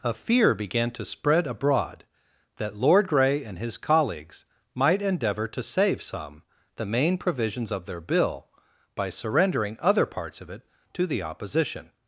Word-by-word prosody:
A 120 -2 0
fear 230 - +4
began 115 +4 -1
to 120 - -8
spread 155 +3 +2
abroad 135 - -1 0.5
that 105 -1 -5
Lord 155 - +5
Grey 140 0 +3
and 100 -7 -11
his 115 -3 -3
colleagues 115 - 0 0.3
might 160 +10 +3
endeavor 115 - -1
to - - -6
save - - +1
some 75 +1 -7 0.3
the - - -4
main 135 - +1
provisions 120 - -2
of 95 - -4
their 85 - -7
Bill 80 - 0 0.5
by - - -2
surrendering 110 - 0
other - - +4
parts - - -8
of - - -15
it - - -12 0.3
to 180 - 0
the 145 - -2
Opposition. 105 - -3
120 Hz, 160 wpm, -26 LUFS, 105-155 Hz, 0.5 s, Lord